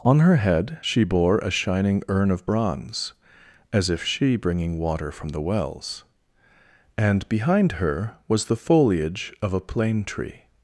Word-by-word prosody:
On 130 +5 +6
her 175 +2 +7
head 100 - 0
she 115 - +2
bore 90 -4 +3
a - - -3
shining 100 +2 +1
urn 100 0 +2
of 90 0 -3
bronze, 110 +2 -2 0.6
as 95 -3 +2
if 85 -1 -2
she 135 -3 +1
bringing 85 -3 -2
water 80 -2 -3
from 75 - -11
the 75 +1 -6
wells, 100 +6 -4 0.9
and 105 -2 +1
behind 175 - +2
her 95 +6 -3
was 110 0 +1
the 115 - 0
foliage 105 - +2
of 105 -3 -3
a 95 - 0
plane 110 +1 -2
tree. - - -9
100 Hz, 160 wpm, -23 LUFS, 90-115 Hz, 0.9 s, her